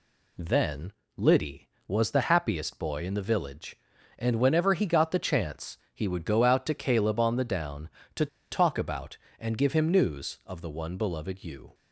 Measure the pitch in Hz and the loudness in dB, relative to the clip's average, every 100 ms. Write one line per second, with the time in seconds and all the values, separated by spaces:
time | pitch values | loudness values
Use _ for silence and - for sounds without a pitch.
0 | _ _ _ - 85 131 95 71 87 _ | _ _ _ -10 0 0 0 -4 -8 _
1 | _ - 110 170 73 69 _ _ - 104 | _ 0 4 4 2 -10 _ _ -4 0
2 | 110 139 - 170 123 82 78 - 82 73 | 2 0 2 2 2 -2 -4 -6 -4 -2
3 | 87 101 95 107 69 69 - - _ _ | -2 -4 0 -2 -2 -10 -16 -18 _ _
4 | - - 123 113 127 160 180 170 175 165 | -20 -4 -2 2 4 4 2 2 2 2
5 | 160 - - 131 80 - - - _ _ | 2 0 0 0 0 -6 -14 -16 _ _
6 | 104 90 80 107 123 131 - 147 - 117 | -2 0 2 4 4 4 0 -4 2 2
7 | 104 107 117 120 120 90 76 73 78 - | 2 2 0 0 -2 -2 -4 -6 -12 -14
8 | - - 151 _ _ - 170 - 80 71 | -18 -4 -4 _ _ 0 0 0 -4 -6
9 | 67 - _ _ 113 113 135 160 156 185 | -8 -18 _ _ -6 0 2 2 2 4
10 | 104 69 - - - 90 82 76 80 92 | 2 -2 -10 -12 -12 -8 -6 -6 -6 -2
11 | 107 80 80 92 82 69 - _ _ | -2 -2 -6 -8 -10 -12 -16 _ _